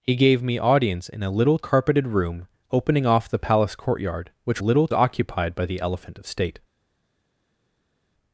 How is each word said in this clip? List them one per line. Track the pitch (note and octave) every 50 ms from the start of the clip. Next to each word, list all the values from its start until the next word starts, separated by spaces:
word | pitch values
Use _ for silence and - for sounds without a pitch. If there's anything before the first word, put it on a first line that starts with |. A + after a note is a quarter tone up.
| _
He | - B2+
gave | B2 C3+ C3+ C3 B2
me | B2 B2+ A#2+
audience | A#2 - A#2+ C3+ C#3+ B2+ G#2 F2+ F2 - -
in | - A2
a | G2 F#2+
little | G2 G#2+ A#2+ C#3+ D#3 D#3+
carpeted | - - - C3 - - C#3 C#3+ C3+
room | B2 G#2+ G2 F2+ E2+ E2+ F2 F2+ _ _ _ _ _
opening | - B2+ - - D#3 D3 C3
off | A#2+ A2+ A2+ - -
the | -
palace | G#2+ - - A2 G#2+ G#2+ G2+ -
courtyard | - - C3 A#2 - F#2+ F#2 E2+ E2+ F2+ - _ _ _
which | - A2+ -
little | G2 G#2+ B2 D3 D#3 - -
occupied | - B2 B2 - - - - - - F2 E2+ E2
by | - F2+
the | F2+ F#2 F2+
Elephant | F2 F2+ F2+ E2+ - - E2+ -
of | -
State. | - - - F#2+ E2+ - - _ _ _ _ _ _ _ _ _ _ _ _ _ _ _ _ _ _ _ _ _ _ _ _ _ _ _ _ _ _ _ _ _ _